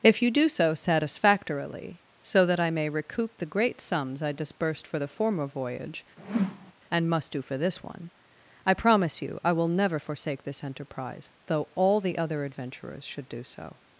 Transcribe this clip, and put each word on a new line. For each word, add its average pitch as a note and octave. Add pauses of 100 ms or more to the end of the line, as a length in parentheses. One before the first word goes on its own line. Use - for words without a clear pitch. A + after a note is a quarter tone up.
If A3
you A#3+
do D4
so E3
satisfactorily, D#3+ (240)
so F#3+
that F3
I E3+
may D#3
recoup D#3
the F3
great G#3
sums C#3
I D3
disbursed D#3
for -
the C#3+
former G3+
voyage, C3+ (840)
and E3+
must D#3+
do C#3
for C3+
this E3+
one, - (560)
I F#3+
promise G3
you -
I F3
will E3
never F3
forsake D3
this -
enterprise, C3 (160)
though D3+
all F#3+
the F#3
other D3+
adventurers C3+
should -
do A#2+
so. - (240)